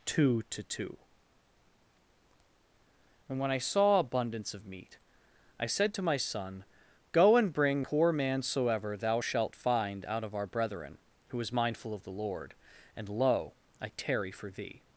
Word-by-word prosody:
Two 130 -7 +3
to - - -6
two - - -6 2.3
And 135 0 -4
when 135 0 0
I 135 - +1
saw 200 +8 +5
abundance 120 - -2
of 100 0 -14
meat, 95 -1 -15 0.6
I 115 - -1
said 205 - +2
to 195 - -4
my 165 -6 +2
son, 95 -6 -4 0.5
Go 195 +7 +9
and 215 -8 +4
bring 140 -2 +2
poor 155 +5 +3
man 135 -3 0
soever 115 -5 0
thou 110 +3 0
shalt 115 -2 -1
find 105 -6 -1
out 110 +1 -3
of 105 0 -9
our 100 0 -3
brethren, 110 0 -4 0.3
who 120 - -5
is 115 0 -4
mindful 115 -2 -1
of 100 - -10
the 95 - -12
Lord; 105 0 -6 0.4
and, 105 -2 -9
lo, 125 +5 +1 0.3
I - - -7
tarry 95 -2 -2
for 100 0 -11
thee. - - -12
115 Hz, 160 wpm, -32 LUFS, 105-135 Hz, 2.3 s, Go